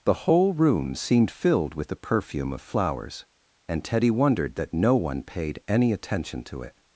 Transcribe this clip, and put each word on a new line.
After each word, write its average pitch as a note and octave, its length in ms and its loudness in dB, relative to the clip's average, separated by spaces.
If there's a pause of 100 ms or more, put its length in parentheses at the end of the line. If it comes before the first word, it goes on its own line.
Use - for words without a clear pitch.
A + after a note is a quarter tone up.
The - 220 2
whole F3+ 280 4
room G2+ 420 2
seemed A#2 340 4
filled F2 460 0
with D2 160 -6
the F#2+ 80 -6
perfume C#2+ 560 -4
of C2 80 -10
flowers, D2+ 640 -4 (420)
and D#2+ 160 -4
Teddy A#2 280 2
wondered A2 440 0
that - 180 -6
no G#2 220 4
one D2 280 -2
paid D#2 440 -6
any A#2 240 2
attention F2 540 -4
to C2 160 -10
it. A#1+ 140 -12 (200)